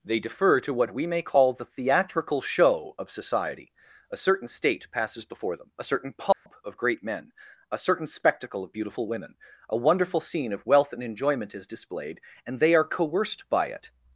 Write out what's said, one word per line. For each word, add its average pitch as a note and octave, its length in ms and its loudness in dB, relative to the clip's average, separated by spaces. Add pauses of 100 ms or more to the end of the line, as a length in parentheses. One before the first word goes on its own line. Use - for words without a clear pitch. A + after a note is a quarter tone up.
They A2+ 160 0
defer D3+ 420 2
to C#3 120 -4
what A#2+ 200 0
we C3+ 120 -2
may E3+ 160 -2
call C3 320 4
the B2+ 120 -10
THEATRICAL D3 760 0
SHOW F2 560 2
of - 140 -8
society. F2 600 -4 (380)
A - 80 -6
certain F#3+ 300 2
state - 440 -2
passes A2+ 340 -4
before F#2+ 300 -6
them; - 220 -20
a - 60 -8
certain C3+ 300 -2
pomp - 420 -2 (100)
of G2+ 100 -10
great A#2+ 280 -2
men; G2+ 300 -8 (360)
a A#2+ 80 -4
certain E3+ 300 0
spectacle - 560 0
of F2+ 100 -12
beautiful G#2+ 340 -6
women; A2 280 -8 (340)
a - 80 0
wonderful F3 420 2
scene C3 340 -2
of G2 120 -10
wealth C#3+ 260 4
and B2 120 -8
enjoyment A#2 500 -4
is G2 140 -10
displayed, E2 520 -8 (280)
and B2 120 -8
they E3 140 6
are D#3 140 4
coerced F3 600 -2
by F2 200 2
it. - 240 -12 (240)